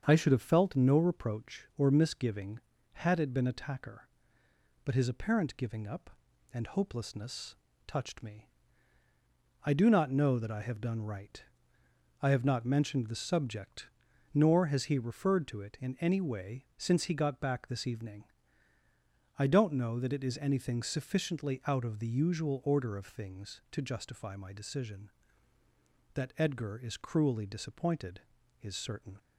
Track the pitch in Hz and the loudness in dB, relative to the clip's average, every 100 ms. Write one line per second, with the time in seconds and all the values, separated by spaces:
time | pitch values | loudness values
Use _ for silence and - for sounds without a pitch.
0 | - 160 - 131 - 165 190 135 127 143 | 6 6 6 4 6 4 4 4 6 6
1 | 175 - 117 107 - - - - 139 143 | 4 0 -6 -6 -10 -20 -16 0 4 6
2 | 160 - 120 101 98 113 _ _ _ - | 4 2 -4 -4 -8 -12 _ _ _ -4
3 | 170 175 147 127 127 - - 135 - 107 | 0 0 0 0 0 -2 -8 -8 -10 -18
4 | - _ _ _ _ _ _ _ - 127 | -20 _ _ _ _ _ _ _ -2 0
5 | 123 123 - 226 151 - 117 110 104 156 | 0 -2 0 0 0 -4 -6 -6 -8 -10
6 | - - _ _ _ 123 117 - 196 120 | -14 -20 _ _ _ -8 -2 -2 -2 -4
7 | - 104 113 - - - _ _ - 139 | -8 -10 -10 -12 -14 -18 _ _ -6 -6
8 | - - 110 104 _ _ _ _ _ _ | -6 -12 -14 -14 _ _ _ _ _ _
9 | _ _ _ _ _ _ - 143 220 208 | _ _ _ _ _ _ 0 4 6 6
10 | 143 135 143 123 110 107 104 107 117 113 | 4 4 4 2 -2 -6 -6 -6 -4 -4
11 | 107 104 101 - - _ _ _ _ _ | -4 -8 -12 -20 -20 _ _ _ _ _
12 | _ _ 139 135 131 127 117 143 147 139 | _ _ 2 4 4 2 2 2 2 0
13 | 110 113 - 170 131 107 95 - - _ | -2 -6 -2 0 0 -6 -10 -16 -20 _
14 | _ _ _ 143 156 170 170 139 - 139 | _ _ _ 4 6 6 4 0 0 -2
15 | 117 - 190 190 147 104 101 - 131 127 | -2 -4 0 0 0 -8 -10 -8 -8 -2
16 | 170 196 170 107 92 127 _ _ - 175 | 0 0 -2 -6 -8 -12 _ _ 2 2
17 | - 147 147 135 139 127 - 120 127 113 | 2 0 0 -2 -4 -4 -6 -6 -6 -6
18 | 113 104 - _ _ _ _ _ _ _ | -10 -14 -20 _ _ _ _ _ _ _
19 | _ _ _ - 139 180 208 139 117 120 | _ _ _ -2 6 6 6 0 -2 -2
20 | 127 139 131 123 143 135 - 120 - 151 | -2 -2 -4 -4 -2 -2 0 -4 -2 -6
21 | - 190 - 165 143 131 - 135 120 107 | -2 -2 -2 -6 -4 -4 -2 -2 -2 -4
22 | 117 123 165 165 156 135 143 143 123 101 | -2 0 0 0 -2 -2 2 2 0 -6
23 | 95 - 98 95 98 - _ - 131 120 | -10 -12 -12 -12 -14 -16 _ -8 -6 -6
24 | - 113 104 98 95 101 104 143 117 98 | -8 -12 -10 -10 -12 -14 -8 -8 -8 -10
25 | 101 _ _ _ _ _ _ _ _ _ | -16 _ _ _ _ _ _ _ _ _
26 | _ - 127 - 160 127 110 110 123 - | _ -6 -6 0 0 0 -6 -6 -10 -10
27 | - 165 147 113 101 107 - - 170 165 | -2 2 4 2 -4 -8 -10 -4 -2 -2
28 | 92 92 _ _ _ _ 104 92 - 104 | -6 -12 _ _ _ _ -10 -8 -8 -8
29 | - 95 _ | -10 -18 _